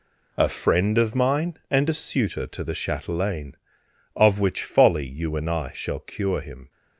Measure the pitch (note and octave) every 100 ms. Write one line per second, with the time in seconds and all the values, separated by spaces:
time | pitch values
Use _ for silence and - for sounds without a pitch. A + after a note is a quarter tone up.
0 | _ _ _ - D2+ - - F2 G2+ A2
1 | A2+ B2 B2+ D3 E3+ D#3+ _ C#3 C#3+ D#3
2 | - B2+ G#2 - C2 - D#2 D#2 - D2
3 | - E2+ G2+ E2+ C#2+ - _ _ _ _
4 | _ - G#2+ G2+ G2 - - - B2 D#2+
5 | C2+ C#2 D#2+ D2+ D#2+ E2 C2 - - C#2
6 | - - G2 E2+ C#2+ B1+ C2 _ _